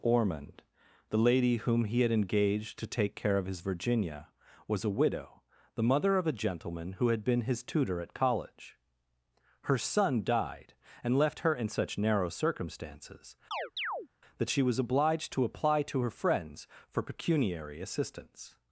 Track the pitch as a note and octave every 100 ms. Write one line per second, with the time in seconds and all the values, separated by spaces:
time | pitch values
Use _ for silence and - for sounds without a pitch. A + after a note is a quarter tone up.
0 | A#2 A#2+ G#2+ D#2 D2 - _ _ _ _
1 | _ A2 A#2 B2+ B2 A#2 A#2+ A#2 G#2+ A#2+
2 | A#2+ A2+ G2 G#2+ G2+ G#2 G#2+ - - -
3 | G#2 - G#2+ G2 F#2+ F2+ F#2 F2 A#2+ A#2+
4 | F2+ D2 - _ - - - G2+ A2 G2+
5 | D#3 E2 C#2 - _ _ _ - A#2 C#3
6 | F#3+ F#3+ E3 A#2 G#2+ F2 F#2 E2+ E2+ F#2+
7 | A#2+ A2+ G#2 A#2+ A2+ A#2+ - D#3+ A#2 F2
8 | E2+ - C3 A2 D2+ - - - _ _
9 | _ _ _ _ _ _ - C3+ - -
10 | F#3 A#2 G2+ A#2+ D#2 C#2+ - _ - -
11 | A#2+ C3 D3+ - E3 C#3 A2 - F#2 -
12 | G#2+ G#2+ F2 - F2+ - E2+ - D#2 D2
13 | - - - - _ - D5 - C6+ D5+
14 | E4+ _ - _ A2+ - B2+ A#2 A#2 C3
15 | D#3 D#3+ - - A#2+ - D3+ D3+ D3 C3+
16 | A#2+ - F#3 B2+ D#2 D2 - - - -
17 | - - - D#3+ A2 E2+ D2 D2+ F#2 -
18 | C3+ - - - - _ _